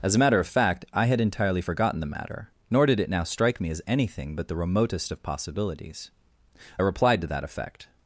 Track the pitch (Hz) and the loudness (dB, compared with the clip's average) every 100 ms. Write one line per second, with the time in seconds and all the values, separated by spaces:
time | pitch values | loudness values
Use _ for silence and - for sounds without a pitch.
0 | 98 107 139 107 87 131 104 87 - - | 2 4 4 4 2 2 2 0 -4 0
1 | 117 123 110 - 101 90 87 80 113 80 | 2 2 0 0 0 0 -2 0 0 0
2 | 73 73 - - - _ _ 123 143 107 | -6 -8 -10 -12 -14 _ _ 4 4 4
3 | 95 92 85 - 117 120 85 80 - 127 | 2 0 -2 2 0 2 -4 -4 -2 0
4 | 120 - 69 78 - 82 85 98 117 90 | 0 -4 -8 -6 -4 -2 0 2 2 -2
5 | - - - 71 - 78 104 78 85 80 | -6 -8 -6 -6 -6 -4 -4 -6 -12 -14
6 | - _ _ _ _ - - - 95 - | -18 _ _ _ _ -20 -14 0 0 4
7 | 123 110 80 71 71 - - _ - _ | 2 2 0 -6 -6 -8 -10 _ -20 _